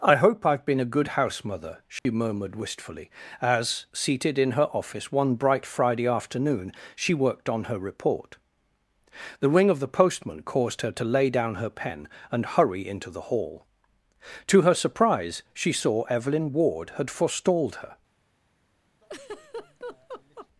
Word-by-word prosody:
"I 145 - +9
hope 200 +3 +4
I've 145 -2 +2
been 140 -2 +2
a 125 0 -3
good 145 -1 +2
house - - -1
mother," - - -10
she 130 - -4
murmured 110 -5 -3
wistfully, - - -10 0.3
as, 120 -2 +1
seated 140 0 0
in 130 -1 +3
her 145 - +4
office - - -6
one 140 -2 +2
bright 135 +2 +2
Friday 120 0 0
afternoon, 125 -3 -1 0.2
she 180 - +1
worked 135 -5 0
on 110 -1 -2
her 120 -2 -4
report. 95 +1 -4 1.0
The 140 - +4
ring 185 +6 +6
of 180 -7 +3
the 135 - -3
postman 170 - +1
caused 120 - -2
her 115 - -2
to 120 - -5
lay 135 +3 +3
down 115 -3 -1
her - - -5
pen 75 0 -9 0.2
and - - -2
hurry 95 +1 +2
into 100 -1 -9
the - - -12
hall. - - -4 0.8
To 195 - +8
her 180 0 +6
surprise 170 - +1
she - - 0
saw 110 +2 +1
Evelyn 140 +5 -1
Ward 130 - 0
had - - -3
forestalled 175 -3 0
her. - - -15
130 Hz, 150 wpm, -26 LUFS, 115-150 Hz, 1.0 s, I